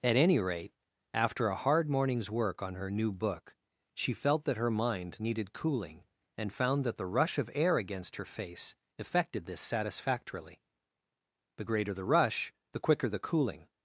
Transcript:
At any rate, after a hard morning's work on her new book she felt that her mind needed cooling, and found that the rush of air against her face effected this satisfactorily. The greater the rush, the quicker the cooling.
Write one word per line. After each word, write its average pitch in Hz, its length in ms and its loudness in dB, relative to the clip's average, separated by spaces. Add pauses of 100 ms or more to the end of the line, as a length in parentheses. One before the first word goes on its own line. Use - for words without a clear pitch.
At 120 120 4
any 151 240 6
rate, 87 340 -2 (400)
after 113 340 2
a 95 80 2
hard 151 340 2
morning's 135 400 0
work 107 320 -2
on 92 140 -4
her 95 140 -4
new 107 220 2
book 95 440 -4 (380)
she - 200 -4
felt 147 320 0
that 127 120 0
her 117 140 2
mind 107 500 -2
needed 110 340 -2
cooling, 92 520 -4 (320)
and 104 160 -4
found 131 320 0
that 117 120 -2
the 101 100 -4
rush 123 300 2
of 127 160 -2
air 160 240 2
against 95 380 -6
her 98 100 -8
face - 500 -8 (220)
effected 113 480 -2
this 87 160 -8
satisfactorily. 107 1000 -4 (960)
The 107 80 -6
greater 104 320 0
the 92 100 -4
rush, 127 480 2 (200)
the - 80 -6
quicker 147 280 4
the 101 100 -2
cooling. 98 500 0 (160)